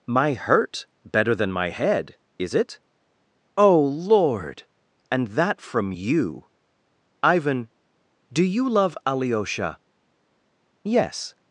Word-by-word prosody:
"My 130 +4 +2
hurt 125 - +1 0.2
better 110 +2 +2
than 105 -4 -1
my 90 -1 -2
head, - - -2 0.2
is 90 -2 -5
it? - - -1 0.8
Oh, 200 -5 +8
Lord! 150 - +1 0.5
And 130 -2 0
that 100 - 0
from 95 - -3
you. 95 +1 -2 0.8
Ivan, 145 -9 +2 0.6
do 170 - +2
you 230 +9 0
love 195 -7 +2
Alyosha?" 125 -6 -2 1.0
"Yes." - - -1
130 Hz, 105 wpm, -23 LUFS, 110-175 Hz, 1.0 s, Oh